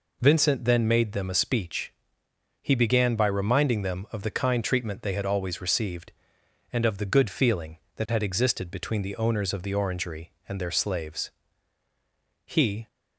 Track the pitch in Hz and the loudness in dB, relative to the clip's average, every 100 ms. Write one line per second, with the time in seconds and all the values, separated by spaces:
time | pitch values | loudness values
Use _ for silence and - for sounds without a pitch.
0 | _ _ 127 156 - 139 120 120 113 117 | _ _ 4 6 2 2 2 2 4 4
1 | 113 98 92 92 - 123 90 - - _ | 2 -2 -2 -2 0 -2 -2 -8 -10 _
2 | _ _ _ _ _ _ - 127 117 123 | _ _ _ _ _ _ 0 2 4 4
3 | 123 110 104 101 101 131 147 110 95 90 | 4 2 2 2 2 2 2 0 0 -4
4 | 98 104 101 - 131 123 - 127 113 98 | -6 -6 -4 -2 0 0 0 -2 -2 -4
5 | 104 98 98 101 95 87 90 - 107 87 | -4 -2 0 0 -2 -4 -4 -2 -2 -4
6 | - _ _ _ _ _ _ 117 113 101 | -10 _ _ _ _ _ _ 0 0 0
7 | 101 139 120 - 127 95 80 80 _ - | 2 2 2 2 2 2 -4 -12 _ -8
8 | 110 113 101 92 - - 90 87 - 110 | -2 0 0 0 0 -2 -6 -8 -4 -2
9 | 98 101 113 110 98 95 98 98 98 90 | -2 -2 0 0 -2 -4 -2 0 0 -2
10 | 90 80 85 _ - 98 90 - 104 90 | -6 -8 -12 _ -8 -4 -2 -2 -2 -4
11 | 78 - - _ _ _ _ _ _ _ | -4 -8 -10 _ _ _ _ _ _ _
12 | _ _ _ _ _ 165 120 104 113 _ | _ _ _ _ _ 0 2 0 -8 _
13 | _ | _